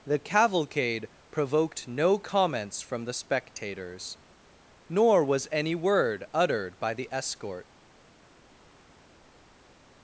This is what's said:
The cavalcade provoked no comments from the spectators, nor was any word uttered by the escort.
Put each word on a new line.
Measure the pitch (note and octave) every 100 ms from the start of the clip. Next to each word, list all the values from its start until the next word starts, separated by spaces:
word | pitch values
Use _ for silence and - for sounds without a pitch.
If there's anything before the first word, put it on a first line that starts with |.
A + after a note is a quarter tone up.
The | - D3
cavalcade | - G#3 A3+ F3+ D3 D3 B2 A2+ A2 - -
provoked | - C#3 D3+ D#3+ - -
no | B2 E3+ G3+
comments | - G3 F3+ B2+ G#2 -
from | - A#2+
the | A#2
spectators, | A#2+ - C3 - - G#2 F#2+ F2+ F#2 - - - - - - - - -
nor | F3 A3+ G3
was | C#3 C#3 -
any | D#3 D#3
word | E3+ F3+ G3 B2+ G2+ G2
uttered | D#3 F3 A#2 F#2 F#2
by | A2
the | A2+ -
escort. | C3 - - G#2 F2+ - - _ - - _ - - _ - - - - - - - - - - - - - - _